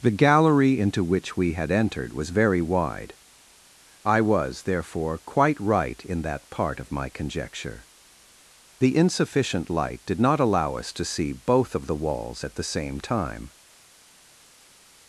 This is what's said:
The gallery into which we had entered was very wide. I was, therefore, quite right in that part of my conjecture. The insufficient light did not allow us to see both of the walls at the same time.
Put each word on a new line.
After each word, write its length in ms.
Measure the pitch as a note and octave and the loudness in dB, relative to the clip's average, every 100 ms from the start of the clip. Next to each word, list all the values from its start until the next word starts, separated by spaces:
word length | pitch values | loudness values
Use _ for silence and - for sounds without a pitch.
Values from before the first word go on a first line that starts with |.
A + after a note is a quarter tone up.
The 100 | B2 | 2
gallery 680 | G2+ C#3+ D3+ D#3+ C#3+ C3+ C3+ | 4 6 6 6 6 4 4
into 240 | G2+ G#2 | 2 2
which 340 | E2+ F#2 - - | 2 0 0 -2
we 160 | F2 | 0
had 160 | E2 D2+ | 0 0
entered 420 | G2 G#2+ - A#1+ | 2 2 -2 -8
was 200 | B1+ D#2 | -6 -2
very 300 | F2+ A2 F2+ | 2 4 2
wide. 540 | D#2+ F2+ D2+ G1+ G#1 - - - - - - - - - | 2 0 0 -4 -14 -18 -20 -20 -20 -20 -20 -20 -20 -4
I 160 | G#2 A2 | 2 4
was, 440 | G#2+ G2+ C2+ C2 | 4 2 0 -4
therefore, 560 | - F2+ - F2 D#2+ D#2+ | -4 -4 -4 -4 -4 -4
quite 400 | - - D3 D3 | -4 0 2 2
right 440 | G#2 G#2 C2+ A#1+ | 0 2 0 -6
in 200 | - E2+ | -6 -4
that 260 | D#2 C#2+ - | -4 -8 -10
part 300 | - F2+ C2+ | -4 -4 -4
of 120 | B1 | -8
my 180 | C#2+ C2+ | -6 -6
conjecture. 760 | - D2 - A#1+ - C#2 G#1+ - - - - - - _ _ _ _ | -6 -6 -6 -8 -10 -12 -14 -20 -20 -20 -20 -20 -20 _ _ _ _
The 160 | C3 | 2
insufficient 760 | D3+ F3 - D#3+ C#3+ B2 F#2 - | 4 2 2 0 0 0 -4 -2
light 320 | E2 C2 B1 - | -2 -2 -6 -6
did 120 | F2 | 2
not 200 | B2+ D3+ | 2 4
allow 340 | B2 F#2+ D2+ | 2 2 0
us 180 | B1 - | -4 -10
to 120 | - | -8
see 280 | A2 - D2+ | -6 -4 -4
both 420 | C2 - B2+ A#2+ | -4 2 2 2
of 100 | E2+ | -4
the 100 | C2+ | -4
walls 480 | D2+ D#2 B1+ A#1 A#1+ | -4 -2 -4 -6 -10
at 120 | C#2+ | -10
the 80 | - | -8
same 360 | - F#2+ C#2+ C#2 | -6 -6 -6 -8
time. 520 | - A#2 D2 A1 A#1+ - _ - _ _ _ _ _ - - _ - _ _ _ | -4 -4 -4 -8 -14 -20 _ -20 _ _ _ _ _ -20 -20 _ -20 _ _ _